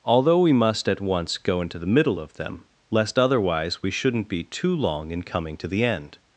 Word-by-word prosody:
Although 130 +9 +5
we 170 -4 +6
must 110 -3 +2
at 100 - 0
once 95 -4 -2
go 90 - -1
into 85 +1 -7
the 85 - -10
middle 140 - +3
of 75 - -12
them, - - -10 0.3
lest 110 +1 0
otherwise 95 -11 +2
we 95 - -2
shouldn't 115 -1 -1
be 85 -4 -4
too 180 0 -2
long 80 - -3
in 90 +1 -6
coming 80 -4 -6
to - - -8
the 100 +5 0
end. 90 - -3
100 Hz, 215 wpm, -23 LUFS, 85-125 Hz, 0.3 s, we